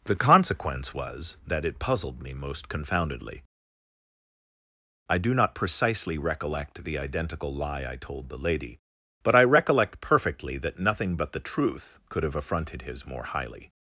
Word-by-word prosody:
The - - +1
consequence 65 +1 +5
was, 80 0 -5
that - - -2
it - - -4
puzzled 65 -1 -2
me 65 0 -11
most 70 +4 -7
confoundedly. 80 0 -4 1.7
I 90 - +3
do 120 +8 0
not 125 - +3
precisely 100 -3 +2
recollect 75 +1 -5
the 75 -1 -4
identical 70 +1 -5
lie 75 -1 -5
I 65 - -8
told 65 +1 -12
the - - -11
lady, 75 -8 -3 0.5
but 115 - +4
I 125 0 +11
recollect 150 +6 +5
perfectly 65 +2 +1
that - - -6
nothing 95 -2 0
but 75 -2 -4
the - - -5
truth - - -3
could - - -3
have 75 -1 -3
affronted 80 +3 -4
his 65 +3 -11
more 65 -2 -10
highly. - - -7
75 Hz, 155 wpm, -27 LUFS, 70-85 Hz, 1.7 s, I